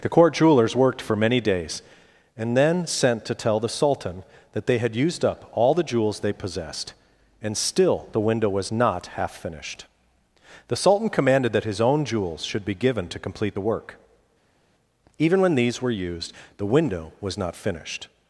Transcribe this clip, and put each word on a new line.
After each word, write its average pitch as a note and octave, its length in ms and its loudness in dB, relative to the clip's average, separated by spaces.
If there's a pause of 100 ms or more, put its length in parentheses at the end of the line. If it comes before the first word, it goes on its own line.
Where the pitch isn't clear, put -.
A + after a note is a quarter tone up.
The - 80 -2
court E3 260 6
jewelers C3+ 420 6
worked B2+ 260 2
for A2 140 -2
many A2+ 260 2
days, F2+ 400 -2 (560)
and A#2 180 -2
then E3 320 2
sent A#2+ 380 0
to A#2+ 80 -6
tell G#2+ 260 0
the A2 100 -2
Sultan G2+ 540 -2 (300)
that G#2+ 120 -6
they B2+ 120 2
had A2 180 -2
used C#3+ 300 0
up - 280 -4
all B2 200 2
the E3+ 100 0
jewels A2 380 -2
they G#2 100 -2
possessed, E2 640 -10 (480)
and G#2+ 140 -6
still C#3 580 0
the A2+ 60 0
window A2 300 2
was F#2+ 220 -2
not A2 360 0
half - 280 -6
finished. - 500 -14 (840)
The A#2+ 80 -2
Sultan G3+ 320 2
commanded C3 440 2
that G#2 120 0
his G#2 160 -4
own C#3+ 240 2
jewels G2 400 -4
should G#2+ 180 -6
be G2+ 100 -4
given G#2 360 0
to - 100 -12
complete G2+ 380 -6
the G2+ 60 -4
work; G2+ 360 -4 (1200)
even E3 220 4
when F#3 160 4
these A#2+ 240 2
were B2 120 -2
used F2 420 -6 (240)
the G2+ 80 -4
window G2+ 560 0
was G2 160 -6
not F2+ 180 -4
finished. - 520 -8 (220)